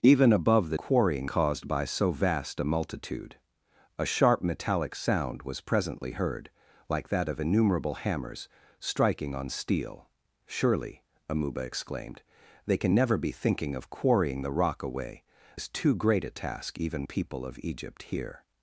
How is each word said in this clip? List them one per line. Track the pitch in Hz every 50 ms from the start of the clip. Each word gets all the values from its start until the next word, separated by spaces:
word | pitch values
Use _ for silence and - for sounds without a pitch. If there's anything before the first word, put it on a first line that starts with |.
| -
Even | 127 143 123 139 120 110
above | 92 78 113 113 113 90 78
the | 78
quarrying | 78 - - 135 123 110 90 76 67 67
caused | 69 - 90 80 73 73 - - 71
by | 76 71 73
so | 69 - - 104 92
vast | 80 73 95 92 85 73 69 - - -
a | 71
multitude | 73 80 82 78 - - - - - - 57 52 55 - _ _ _ _ _ _ _ _ _ _ _ _ -
a | 80
sharp | - - - 143 123 117 -
metallic | 90 87 80 - - - 98 87 78 69 -
sound | - - - 107 85 73 64 - 73
was | 69 67 67 -
presently | _ - 117 107 87 87 62 - - 64
heard | 65 82 95 78 62 52 53 - _ _ _ _ _ _ _ _
like | 80 76 - -
that | 104 92 87 78
of | 73 65
innumerable | 73 80 95 113 113 104 92 82 - 76 71
hammers | - - 107 85 76 64 57 55 - - _ _ _ _ _ _ _
striking | - - - - 127 107 87 - 78 71 69
on | 69 69 67
steel. | - - - - 101 78 60 53 52 - - _ _ _ _ _ _ _ _
"Surely," | _ - - - 123 110 78 60 53 52 _ _ _ _ _ _ -
Amuba | 78 78 76 69 60 65
exclaimed, | 65 62 - - - - 71 60 53 58 52 50 _ _ _ _ - - - - _
"they | - 98
can | - - 92 92
never | 113 131 117 113
be | 80 73 76
thinking | 69 - - - 156 - 80 73 69
of | 65 - _
quarrying | - - - 131 123 101 87 71 67 67 67
the | 69
rock | 69 80 90 80 76 _ -
away! | 67 62 67 64 57 53 - _ _ _ _ - - -
Is | - -
too | - - - - 151 120
great | 90 - 110 107 95 80
a | -
task | - - - 69 57 - - - - -
even | 82 80 80 73 69
people | - - - 85 - 71 65 64
of | 65 64 -
Egypt | - 82 73 64 - - - - -
here." | - - 69 62 50 50 - _ _ _ _